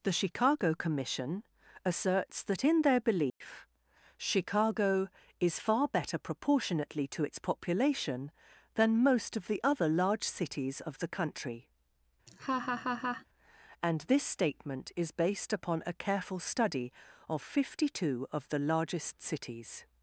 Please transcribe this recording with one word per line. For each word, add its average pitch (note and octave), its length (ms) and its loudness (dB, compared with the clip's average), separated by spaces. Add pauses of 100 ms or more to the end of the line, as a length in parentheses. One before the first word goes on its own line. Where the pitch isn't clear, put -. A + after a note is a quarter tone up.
The G3 220 0
Chicago A3+ 480 2
Commission D3+ 680 -2 (400)
asserts - 600 0
that G3 200 -2
in D#4 200 4
their B3+ 180 6
belief - 680 -2 (480)
Chicago G3 920 2 (320)
"is F3 180 2
far A#3+ 300 2
better E3 280 -2
proportionately D#3+ 920 0
to - 180 0
its - 120 -8
population E3+ 920 -2 (440)
than A3+ 280 4
most C4 320 4
of G#3 120 -4
the A3 140 0
other B3 280 4
large F#3 340 2
cities - 560 -4
of - 200 -10
the E3 100 -2
country," B2+ 600 -6 (2250)
and E3 200 0
this C#4+ 200 4
statement - 720 -4
is E3+ 160 -2
based - 420 -2
upon E3+ 320 -2
a - 140 -6
careful G3 400 -2
study D#3+ 540 -2 (360)
of - 140 -2
fifty - 480 0
two C3+ 420 -2
of D3 180 -4
the D3 100 0
largest D#3+ 600 -2
cities. - 680 -8 (180)